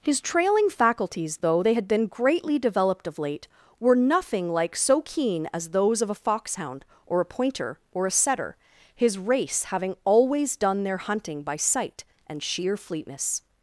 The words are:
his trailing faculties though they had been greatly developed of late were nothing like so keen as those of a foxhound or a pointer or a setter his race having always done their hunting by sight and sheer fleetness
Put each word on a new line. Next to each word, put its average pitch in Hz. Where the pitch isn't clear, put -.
his 285
trailing 403
faculties 190
though 170
they 220
had 226
been 220
greatly 294
developed 190
of 160
late 147
were 247
nothing 247
like 165
so 294
keen 185
as 165
those 202
of 208
a 208
foxhound 170
or 175
a 170
pointer 175
or 185
a 185
setter 185
his 220
race 196
having 185
always 254
done 196
their 190
hunting 180
by 147
sight -
and 151
sheer 185
fleetness -